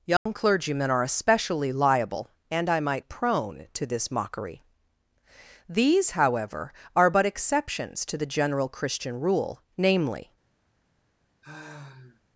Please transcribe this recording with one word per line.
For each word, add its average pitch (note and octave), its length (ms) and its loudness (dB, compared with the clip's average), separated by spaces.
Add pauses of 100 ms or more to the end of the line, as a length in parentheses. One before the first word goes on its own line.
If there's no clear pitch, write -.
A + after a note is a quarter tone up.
Young F3+ 280 0
clergymen D3 560 0
are B2+ 140 2
especially D3+ 680 0
liable C3 560 2 (220)
and, E3+ 200 -2
I E3 100 2
might C#3+ 260 -2
prone A2+ 760 -4
to - 120 -4
this A#2+ 240 -4
mockery. G#2+ 540 -6 (1040)
These, C#4 440 4
however, A#2+ 640 0 (220)
are F3+ 160 6
but G3 180 4
exceptions - 760 -4
to - 120 -6
the D3 100 -4
general C#3 420 0
Christian B2+ 500 -6
rule, D#3+ 420 0 (160)
namely. F3+ 540 2 (2000)